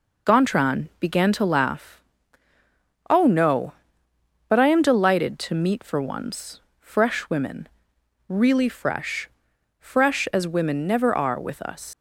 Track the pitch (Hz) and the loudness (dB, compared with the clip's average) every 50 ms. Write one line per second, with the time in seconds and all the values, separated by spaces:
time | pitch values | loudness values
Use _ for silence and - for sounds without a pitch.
0 | _ _ _ _ _ - 214 254 269 - - 165 139 135 131 143 147 - _ _ | _ _ _ _ _ 4 4 4 4 2 2 0 0 0 0 -4 -6 -10 _ _
1 | - 170 - 175 185 202 208 - 214 180 160 139 131 127 156 - - - - _ | -6 -2 0 0 0 0 0 0 -2 0 0 0 0 -2 -4 -10 -14 -20 -20 _
2 | _ _ _ _ _ _ _ _ _ _ _ _ _ _ _ _ _ _ _ _ | _ _ _ _ _ _ _ _ _ _ _ _ _ _ _ _ _ _ _ _
3 | _ - 302 359 370 262 180 160 165 156 139 123 123 143 - _ _ _ _ _ | _ 2 4 4 6 4 4 4 2 2 2 0 -4 -8 -14 _ _ _ _ _
4 | _ _ _ _ _ _ _ _ _ _ 214 233 262 285 320 330 302 285 254 214 | _ _ _ _ _ _ _ _ _ _ 2 4 4 4 4 4 4 4 2 4
5 | 185 185 190 175 156 135 147 - - - 165 165 170 185 202 - - - - 147 | 4 2 2 2 0 -4 -6 -10 -8 -4 -2 -2 0 -2 -2 -4 -6 -6 -4 -4
6 | 139 131 - - - - - - - - - - _ _ _ _ _ - - 214 | -4 -4 -8 -8 -8 -10 -12 -12 -16 -18 -20 -20 _ _ _ _ _ -4 0 0
7 | 220 240 - - - - 165 147 131 - - - - - _ _ _ _ _ _ | 0 0 0 -8 -6 -4 -4 -4 -4 -6 -8 -14 -16 -18 _ _ _ _ _ _
8 | _ _ _ _ _ - 185 202 233 254 269 254 254 240 - - - - - - | _ _ _ _ _ -6 -2 2 2 2 2 2 0 -2 -4 -4 -4 -4 -4 -4
9 | 151 - - - - _ _ _ _ _ _ _ _ _ _ _ _ - - 254 | -8 -8 -10 -10 -10 _ _ _ _ _ _ _ _ _ _ _ _ -4 0 2
10 | 269 277 269 - - - - 190 175 170 165 175 165 156 143 143 151 180 220 240 | 2 2 0 -2 -6 -2 -2 -2 -2 -2 -2 -2 0 0 -2 -2 -2 -2 -2 0
11 | 247 240 - - 143 131 123 - - - 147 - - - - - - - - _ | 0 0 0 0 -2 -2 -4 -4 -6 -10 -10 -10 -12 -14 -12 -14 -18 -18 -18 _